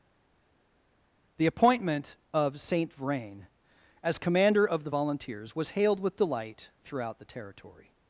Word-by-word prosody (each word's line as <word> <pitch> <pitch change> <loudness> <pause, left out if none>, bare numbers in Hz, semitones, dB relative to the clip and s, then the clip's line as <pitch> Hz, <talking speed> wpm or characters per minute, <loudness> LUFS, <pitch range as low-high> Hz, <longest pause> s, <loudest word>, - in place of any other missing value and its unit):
The 160 - +3
appointment 175 - +3 0.2
of 145 -2 +1
Saint 165 -1 -1
Vrain 130 - -6 0.5
as 165 0 0
commander 200 +4 +5
of 165 -6 -1
the 150 - -7
Volunteers, 145 -6 -4
was 160 -2 -3
hailed 205 -1 +2
with 195 -1 -3
delight 115 - -2 0.2
throughout 120 -6 -7
the - - -19
territory. 100 -2 -17
150 Hz, 125 wpm, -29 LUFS, 130-185 Hz, 0.5 s, commander